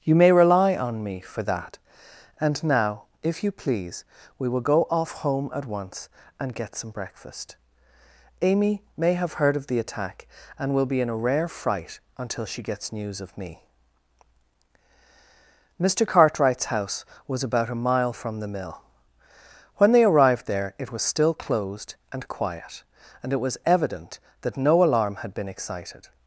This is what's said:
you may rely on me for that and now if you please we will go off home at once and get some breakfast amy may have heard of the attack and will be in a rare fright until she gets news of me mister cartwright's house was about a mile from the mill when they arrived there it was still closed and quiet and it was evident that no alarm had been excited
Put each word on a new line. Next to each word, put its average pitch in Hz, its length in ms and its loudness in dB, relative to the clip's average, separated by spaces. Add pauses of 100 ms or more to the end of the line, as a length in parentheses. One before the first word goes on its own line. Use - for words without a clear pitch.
you 156 120 4
may 175 160 8
rely 180 440 6
on 117 280 -4
me 95 180 -6
for - 220 -8
that 98 340 -4 (640)
and 151 240 0
now 113 400 0 (180)
if 165 220 -4
you 208 80 -2
please 98 520 -6 (360)
we 127 100 -2
will 127 120 -2
go 147 300 4
off 165 220 -2
home 139 420 -4
at 143 120 -6
once 101 420 -10 (300)
and 131 160 -6
get 113 200 -8
some 113 160 -12
breakfast - 680 -14 (840)
amy 202 420 2 (140)
may 165 180 2
have 175 200 -4
heard 143 240 2
of 135 80 -8
the 123 120 0
attack - 480 -6 (320)
and 139 160 -2
will 135 120 2
be 127 160 -2
in 117 80 -2
a 113 60 -4
rare 135 320 0
fright 98 520 -6 (160)
until 120 300 -8
she - 160 -10
gets 107 320 -8
news 104 260 -8
of 95 160 -12
me 87 260 -12 (2250)
mister 190 280 0
cartwright's 151 640 4
house 104 380 -6 (220)
was 127 160 -4
about 117 280 0
a 117 120 -6
mile 127 300 2
from 110 260 -8
the 107 100 -6
mill 95 340 -10 (960)
when 208 140 6
they 240 120 8
arrived 139 420 4
there 98 320 -2
it 123 140 -8
was 117 100 -8
still 160 320 0
closed 104 600 -4 (160)
and 131 160 -10
quiet - 560 -8 (400)
and 131 80 -4
it 131 80 -2
was 123 260 -4
evident 117 540 0 (220)
that 120 160 -4
no 156 260 4
alarm 110 320 2
had 98 180 -12
been 98 140 -6
excited - 600 -12 (200)